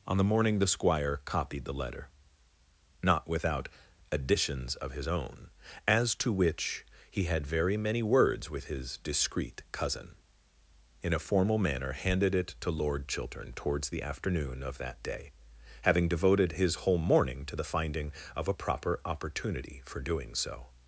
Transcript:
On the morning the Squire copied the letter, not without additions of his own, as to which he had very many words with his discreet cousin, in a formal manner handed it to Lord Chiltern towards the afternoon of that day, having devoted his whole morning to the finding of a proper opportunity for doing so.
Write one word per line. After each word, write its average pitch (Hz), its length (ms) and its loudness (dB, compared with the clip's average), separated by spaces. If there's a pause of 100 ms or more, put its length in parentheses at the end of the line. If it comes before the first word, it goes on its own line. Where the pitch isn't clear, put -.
On 98 100 2
the 98 60 6
morning 107 340 4
the 95 100 4
Squire 76 580 2
copied 71 400 -2
the 69 100 -4
letter, 65 340 -6 (920)
not 90 240 4
without 80 420 0 (420)
additions 67 640 0
of 67 180 -8
his 71 140 -4
own, 80 440 -4 (360)
as 113 280 2
to - 180 0
which 90 500 0 (280)
he 92 140 0
had 80 200 0
very 82 320 0
many 110 240 0
words 107 480 4
with 71 160 -6
his 65 320 -6
discreet - 640 -2 (100)
cousin, - 440 -4 (880)
in 90 100 0
a 90 60 0
formal 104 400 2
manner 67 320 0
handed 92 420 2
it 90 280 -2
to 85 100 -2
Lord 73 360 -2
Chiltern - 480 -8
towards 73 340 -2
the - 120 -4
afternoon 71 640 -2
of 65 160 -8
that - 240 -8
day, - 300 -8 (500)
having 87 260 4
devoted 92 440 4
his 87 220 2
whole 92 240 2
morning 80 460 2
to - 100 -8
the 76 80 -4
finding 78 480 -2 (240)
of - 120 -4
a 98 80 0
proper - 520 -2
opportunity 78 800 -6
for - 160 -10
doing 67 340 -4
so. - 360 -8 (180)